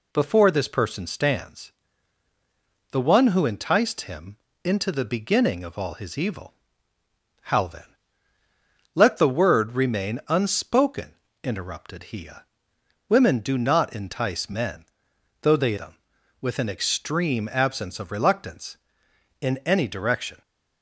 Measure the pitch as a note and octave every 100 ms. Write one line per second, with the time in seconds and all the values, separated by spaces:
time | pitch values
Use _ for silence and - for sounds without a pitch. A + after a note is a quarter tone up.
0 | _ - C#3+ A3 G3+ D3+ - - A2 -
1 | F2 - C#3+ A#2 B1+ - - _ _ _
2 | _ _ _ _ _ _ _ _ _ C#3
3 | B2+ G#3 B3+ F#3 C#3 G#2+ - F#3 A#3 -
4 | - D#2 F2+ G#2 _ _ E3+ G3 G3 C#3
5 | A2+ A#2 A2 G#3+ G#3+ F2+ F2 G#2 F#2 D#2+
6 | F#2 - G3 E3 F#2 _ _ _ _ _
7 | _ _ _ _ - B2+ F2+ E2 - _
8 | _ _ _ _ _ _ _ _ _ D#3
9 | A#3 B3 D3 B2+ F#3+ B2 G#2+ B2 C3 G#2+
10 | G2 A#2 - E3 G3+ - - A#3+ C#4+ -
11 | - _ _ _ C#3 G2+ F2+ D#2+ - E2+
12 | - G#2 D#2 - _ _ _ _ _ _
13 | _ A3+ B3 B2 G#2 C3 A#2+ D#3+ C#3+ G#2+
14 | G2 - A2+ F2 - G2+ A#2 D#2+ _ _
15 | _ _ _ _ D3+ D#3 B2+ G2+ D#2+ _
16 | _ _ _ _ C3 - A2 F#2+ - -
17 | - D#3 F3 A#2+ G#2+ C3 C3+ - F#2 -
18 | F#2+ G#2 D3+ F#3+ G2 D#2 - - _ _
19 | _ _ _ _ C3 C3 D#3+ F#3+ A2+ G2
20 | G#2+ B2 - - _ _ _ _